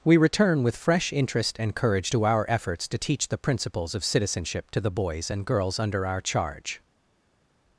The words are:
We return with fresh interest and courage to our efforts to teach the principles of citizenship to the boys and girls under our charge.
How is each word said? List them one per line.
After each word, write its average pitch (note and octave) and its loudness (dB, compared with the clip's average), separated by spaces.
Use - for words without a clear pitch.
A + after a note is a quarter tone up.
We E3 8
return D#3+ 4
with A#2+ 2
fresh - 0
interest B2+ 0
and A2 -2
courage G2 0
to G#2+ 2
our A2 2
efforts G2+ -2
to A#2 -6
teach - -2
the G#2+ -2
principles G2 -4
of F#2+ -4
citizenship G2 -2
to - -2
the G2+ -2
boys E2+ -4
and G2+ -6
girls F#2+ -2
under G2+ -2
our F#2 -2
charge. - -4